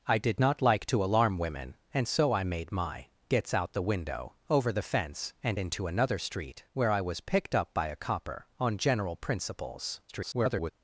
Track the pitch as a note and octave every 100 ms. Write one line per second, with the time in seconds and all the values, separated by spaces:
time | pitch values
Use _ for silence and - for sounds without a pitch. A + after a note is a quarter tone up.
0 | - A2+ A#2+ G#2 C3 D3 B2+ G#2+ - A2+
1 | F#2+ A2 A2+ F2+ E2+ C#2+ C2 - _ C#3
2 | A#2+ - D3 A2+ F#2 E2+ E2 F#2+ B2+ -
3 | - _ _ A#2+ - G#2 F2+ G2+ F#2 G2
4 | D#2 A#1 B1 _ - D3 B2 G#2 - B2
5 | D#2 C#2+ - _ B2 G2 F2+ - F2+ F2+
6 | C3 F#2+ - - C#2 - _ C3+ A#2 G2+
7 | F2+ E2+ - G3 - A2+ F2+ - D#2 D2+
8 | - G2 - B1 - _ B2 G#2 D3 A#2
9 | F#2+ E2+ - G#2+ - G2 B1+ - - -
10 | - - - B2 A2 G2 E2 _